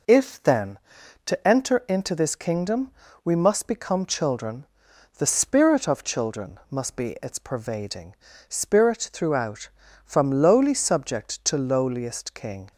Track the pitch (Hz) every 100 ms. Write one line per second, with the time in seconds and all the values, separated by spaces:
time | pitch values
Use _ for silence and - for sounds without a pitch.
0 | - 254 262 - - 120 98 101 _ -
1 | - _ - 185 185 254 262 262 - 190
2 | 190 160 156 - - 170 180 233 262 _
3 | - _ 170 170 180 208 - 233 - 185
4 | 185 - 151 123 110 120 - _ _ _
5 | _ _ 143 - - 269 311 294 - 139
6 | - - 113 107 95 95 _ 135 127 -
7 | 120 - 123 - - 127 117 110 101 98
8 | 85 - _ - _ - - 208 226 233
9 | - - 160 139 113 104 - _ _ _
10 | _ 156 139 135 156 233 277 269 - 165
11 | - 110 - - - 147 131 131 131 123
12 | 120 - - - 113 98 98